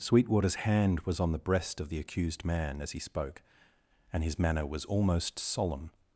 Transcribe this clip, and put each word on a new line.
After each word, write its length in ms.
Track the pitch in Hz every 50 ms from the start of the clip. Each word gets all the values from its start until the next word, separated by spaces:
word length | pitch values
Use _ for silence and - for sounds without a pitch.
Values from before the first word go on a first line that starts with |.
Sweetwater's 540 | - - 117 120 120 107 110 104 95 92 -
hand 460 | - - 113 107 107 104 98 92 78
was 180 | - 92 85 -
on 120 | 90 85
the 60 | 80
breast 420 | 78 - 92 92 92 90 - - -
of 100 | 85 76
the 100 | 82 78
accused 440 | 76 - - 92 87 82 80 - -
man 400 | 85 85 82 80 71 69 71
as 120 | 71 -
he 80 | - 82
spoke, 420 | - - _ 80 73 67 - - _ _ _ _ _ _ _ _ _ _ _ _ _ _
and 100 | - 82
his 160 | 80 80 76 -
manner 280 | 87 82 80 80 76
was 180 | 71 76 76 -
almost 540 | - 101 101 104 95 87 82 - - _ -
solemn. 500 | - - - - 104 87 73 69 78 80 _ _ _ _ _